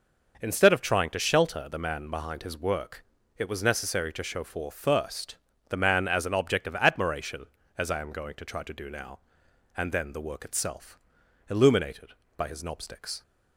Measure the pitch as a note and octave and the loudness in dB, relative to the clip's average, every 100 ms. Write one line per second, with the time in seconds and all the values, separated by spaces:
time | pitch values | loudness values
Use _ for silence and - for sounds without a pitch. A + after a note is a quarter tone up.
0 | _ _ _ - A2 - G3 F3 - G#2 | _ _ _ -8 -4 8 8 8 2 2
1 | D#2+ F2+ - D3+ E3 D2+ C#2 D#2 D#2+ D#2 | 2 0 4 4 4 0 -8 -4 -4 -4
2 | D2+ D#2 D#2 D#2 F#2 D#2 F2 F#2 - - | -6 -6 -6 -8 -8 -4 -2 -2 -4 -16
3 | _ _ _ _ G2 G2+ A2 A#2 G2+ F#2+ | _ _ _ _ -4 2 2 2 0 -2
4 | E2 - F2 F2+ D#2+ E2 D2 - - C#3 | -2 -6 -6 -6 -6 -8 -8 -2 2 2
5 | - - - - _ _ _ F#2 F#2+ F#2 | 0 -10 -12 -16 _ _ _ 0 4 4
6 | F#2 F2+ E2+ F#2+ E2+ F#2+ - F#2+ C#3+ - | 2 0 2 -2 0 -2 -2 2 2 4
7 | F2+ D2 - D2 C2+ _ _ - E2+ D#2 | -2 -2 -8 -12 -14 _ _ -6 -2 -2
8 | D2+ E2 D2 D2+ F2 F#2+ - D2 C#2+ D2 | -4 -8 -10 -12 -10 -8 -10 -12 -12 -10
9 | C2 C#2 _ _ _ _ _ - F2 F2 | -12 -16 _ _ _ _ _ -4 -2 -2
10 | C#2+ D2 D#2 D2 - - F2+ - - - | -2 -8 -8 -10 -6 -4 -4 -6 -18 -20
11 | _ _ _ _ - G#2 C3+ G#2+ C#2+ - | _ _ _ _ -4 8 8 8 2 -8
12 | - - _ - D2+ D#2 E2 D2+ - - | -18 -20 _ -6 -6 -4 -8 -8 -10 -12
13 | - - _ _ _ | -10 -10 _ _ _